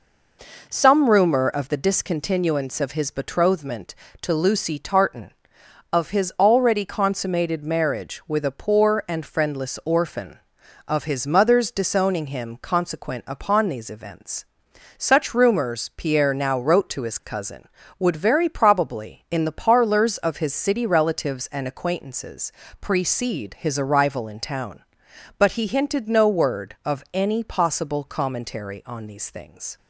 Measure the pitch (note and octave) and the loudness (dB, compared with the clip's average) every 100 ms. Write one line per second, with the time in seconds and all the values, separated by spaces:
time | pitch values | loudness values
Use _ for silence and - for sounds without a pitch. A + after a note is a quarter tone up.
0 | _ _ _ _ - - - - C4 D4+ | _ _ _ _ -20 -20 -12 4 6 6
1 | C4+ G#3 F3 C#3 C3 C#3+ C3+ C#3+ F#3+ G3 | 6 6 6 4 2 -2 -4 -2 0 -2
2 | - D#3+ - F#3 E3+ D3 C3+ - C#3 D3+ | -4 -4 -2 0 0 0 -4 -4 -4 -2
3 | C#3+ - - - F3 F#3 C#3+ A#2 F2 - | -4 -6 -4 2 2 2 -4 -8 -10 -18
4 | - - - D#3 F#3 G#3+ - D3 - G3 | -20 -10 -2 2 2 0 -2 -6 0 2
5 | G3 A#2+ G2+ _ _ _ - - _ E3+ | 2 -2 -14 _ _ _ -20 -20 _ -2
6 | D#3+ G3+ F3+ - G3+ B3 B3 G#3 G3 - | 0 -2 -2 2 4 6 4 2 -2 -2
7 | G3 G3 F#3 F3 E3+ D#3+ D3 E3 D#3 A#2 | 0 0 -2 0 0 -2 -2 0 0 -2
8 | F2+ - - D3+ C#3+ - - G#3 G#3+ G#3+ | -6 -14 -4 -2 -2 -4 2 4 4 2
9 | - D#3+ D3+ - D3+ C#3 C3 - - E3 | -2 -6 -4 -2 -2 -2 -6 -6 0 0
10 | E3+ - F#2 D2 _ _ - - - D3+ | 0 -6 -10 -16 _ _ -20 -20 -4 -4
11 | D#3 C3+ C3+ E3+ G#3+ A#3+ A3+ - F#3 G3+ | -2 -4 2 4 6 4 2 -4 -2 2
12 | F#3+ F3+ C#3+ C3+ A#2 A#2 - F3 F3 - | 2 0 -4 -6 -8 -10 -2 -2 -2 -8
13 | - B2+ - C#3 - G#3 G#3+ B2+ A2 G#2+ | -8 -8 -8 -10 0 2 2 -4 -8 -12
14 | G#2+ F2 - - - _ _ - - _ | -14 -16 -12 -12 -12 _ _ -20 -20 _
15 | - C4+ - A#3 B3 G3 B2 A#2 - - | 2 2 2 4 4 4 -2 -4 -10 -6
16 | D#3 D3+ C#3+ C3+ C#3 C3 B2+ F3+ - - | 0 2 2 0 -2 -2 4 2 2 -6
17 | A#2 - - G#2+ G2 B1 - _ - _ | -6 -8 -8 -8 -8 -14 -20 _ -20 _
18 | F3+ D#3 G3 D4 E4+ - G#3+ G3 D3 A2+ | -2 2 2 2 0 4 4 6 2 -4
19 | G#2+ C#2 _ E3+ D#3+ - - B3 A3+ G#3 | -10 -16 _ -2 -2 0 4 4 4 2
20 | A3+ - E3 D#3 D3+ - - G3+ A3+ E3+ | 2 0 -4 -2 -4 -2 -2 -2 2 4
21 | D#3+ D#3+ D3 C3 - C#3+ C3 - F3 F3+ | 2 0 -4 -6 -6 -6 -6 -6 -4 -4
22 | - - - - - - - - - F#3 | -8 -12 -12 -12 -12 -14 -20 -14 -2 0
23 | F3+ - B3 F3 G2+ - D#3+ C#3 C3+ C#3+ | 0 -2 -4 -4 -8 -6 -4 -2 2 2
24 | C#3+ C3+ A2 G#2+ - C3+ A#2 - _ _ | 2 -2 -8 -10 -8 -6 -8 -12 _ _
25 | _ - - _ G3+ - G#3+ C4+ D4 C#4+ | _ -20 -20 _ 0 2 -2 -2 0 -2
26 | A3 A3 G#3+ F#3 C#3 G2+ G2 - D3+ C#3 | 0 4 4 4 0 0 -8 -8 -6 -6
27 | - F#3 G3 A3 A3 - E3 - D3 D3 | -4 -2 0 -2 -4 0 0 0 -4 -4
28 | C#3+ - C3+ B2+ A#2 G#2+ G2+ G2+ - A#2 | -4 -4 -4 -4 -8 -8 -8 -10 -12 -12
29 | G#2+ G2+ - - D#2 D#2 - - | -12 -12 -12 -12 -16 -14 -14 -14